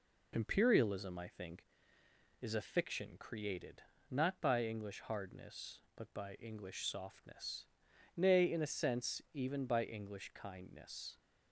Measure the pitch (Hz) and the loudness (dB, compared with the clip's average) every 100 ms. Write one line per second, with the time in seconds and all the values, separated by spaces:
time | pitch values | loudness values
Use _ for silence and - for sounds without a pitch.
0 | _ _ _ 117 110 - 240 196 110 98 | _ _ _ -2 2 4 8 8 6 2
1 | 95 90 87 - 85 85 _ _ _ _ | -4 -6 -8 -6 -8 -8 _ _ _ _
2 | _ _ _ _ 120 107 - 175 - - | _ _ _ _ -2 -2 2 0 0 -6
3 | 101 87 - 113 104 90 80 73 - _ | -8 -12 -8 -4 -2 -2 -6 -14 -20 _
4 | _ 131 170 - 151 120 113 113 107 - | _ 0 0 2 2 4 2 -2 -4 -8
5 | - 107 95 95 95 - - - _ - | -4 -4 -4 -10 -14 -12 -12 -14 _ -12
6 | 110 107 101 98 117 110 95 - - 101 | -8 -6 -8 -8 -8 -8 -8 -6 -4 -4
7 | 95 - - - - - - _ _ - | -8 -12 -18 -10 -8 -8 -12 _ _ -20
8 | - - 190 185 180 170 151 - 147 123 | -12 2 8 8 8 4 0 2 2 2
9 | - - - - 127 143 123 117 113 110 | 0 -6 -8 -2 -2 0 2 2 2 -4
10 | 101 101 - - 101 92 90 73 - - | -6 -8 -8 -10 -10 -8 -12 -14 -12 -10
11 | - - _ _ _ | -10 -14 _ _ _